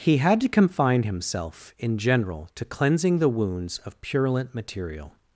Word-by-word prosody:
He 160 -3 +5
had 200 - +4
to 260 - +2
confine 170 - +4
himself 90 -5 -6
in 115 -2 -3
general 105 -9 0
to 120 - -8
cleansing 170 +7 +2
the 155 -3 +4
wounds 90 -7 -3
of - - -15
purulent 130 -2 -1
material. 90 - -9
120 Hz, 155 wpm, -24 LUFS, 90-150 Hz, -, He